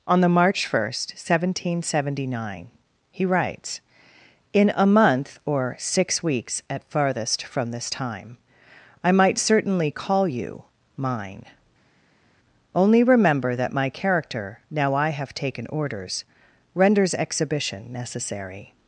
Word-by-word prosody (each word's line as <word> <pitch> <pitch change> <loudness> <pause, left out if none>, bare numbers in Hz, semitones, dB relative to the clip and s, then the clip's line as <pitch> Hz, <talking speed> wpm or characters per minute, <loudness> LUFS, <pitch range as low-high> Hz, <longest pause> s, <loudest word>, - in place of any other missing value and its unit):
On 180 0 +5
the 175 - +5
March 175 +3 +4
first, - - -2
seventeen 175 -1 -1
seventy 140 -4 -2
nine, 105 -7 -8 0.4
he 185 - -4
writes: 185 -2 -1 0.7
"In 205 0 +5
a 195 - +4
month 200 -10 +4
or 135 -4 -2
six 185 -2 0
weeks 135 -10 -2
at 135 -1 -8
farthest 130 -6 0
from 125 -5 -5
this 120 0 -6
time 120 -2 -7 0.7
I 180 - +4
might 190 +3 +5
certainly 195 -9 +2
call 195 -1 0
you 125 -9 -6 0.3
mine. 120 -8 -6 1.3
Only 215 +7 +6
remember 155 - +4
that 125 +1 -3
my 135 -1 0
character 130 - -3
now 140 -3 0
I 150 +3 +2
have 140 -4 -7
taken 130 -4 -6
orders 135 -11 -5 0.5
renders 195 0 +4
exhibition 140 -9 -3
necessary. 105 -5 -8
145 Hz, 125 wpm, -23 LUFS, 125-180 Hz, 1.3 s, Only